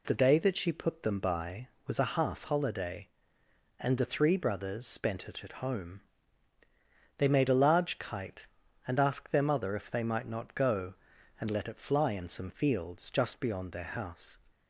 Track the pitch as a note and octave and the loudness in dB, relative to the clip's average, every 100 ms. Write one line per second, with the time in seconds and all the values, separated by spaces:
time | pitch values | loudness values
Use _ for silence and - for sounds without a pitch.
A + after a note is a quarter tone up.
0 | - A#2 C3 D3+ F#3+ F3+ E3+ D#3 - - | -2 4 6 6 4 2 -2 0 -4 -2
1 | A2 G2+ F#2+ E2+ E2+ F#2+ B2+ _ - A#2+ | -2 0 0 0 -4 -8 -12 _ -4 0
2 | C3 - D3+ - - D3 C3+ G#2 F2+ F2+ | 0 2 0 -2 -2 0 0 -2 -4 -6
3 | G2 _ _ _ _ _ _ _ B2+ B2+ | -14 _ _ _ _ _ _ _ 0 2
4 | D3+ - D3+ F#3 B2+ G2 G2 G#2 B2+ - | 0 2 2 4 0 -2 -4 -4 -4 -2
5 | A2+ F#2 - - - - C3 A#2+ E2+ G2 | -2 -2 -8 -12 -12 -8 -4 -4 -6 -14
6 | _ _ _ _ _ _ _ _ _ _ | _ _ _ _ _ _ _ _ _ _
7 | _ - C#3 C#3+ C3 C3 C#3 E3+ F3 - | _ 0 4 4 4 6 6 6 2 -6
8 | - G2+ F#2+ - - _ _ _ - B2+ | -6 -6 -8 -12 -20 _ _ _ -2 2
9 | C#3 C3+ - D3 D3 C#3+ G2 G2+ - A#2+ | 2 0 0 2 2 0 0 -4 -4 -4
10 | A2+ A2+ B2 A2+ A2+ - C3+ G2+ F#2 - | 0 -2 -2 -6 -6 0 2 2 -4 -12
11 | _ - - - A2 G#2 G#2 G#2+ - C#3 | _ -20 -20 -6 -2 -2 -4 -10 0 2
12 | D3 G2+ F#2 - F#2 - D3 G#2+ E2 F2+ | 2 0 -4 -6 -6 0 0 2 -2 -10
13 | - - A#2+ - B2 F#2+ F#2 F2+ F2 A#2+ | -4 0 0 0 -2 -2 -4 -8 -6 -6
14 | F#2+ E2 - - _ _ | -6 -10 -18 -18 _ _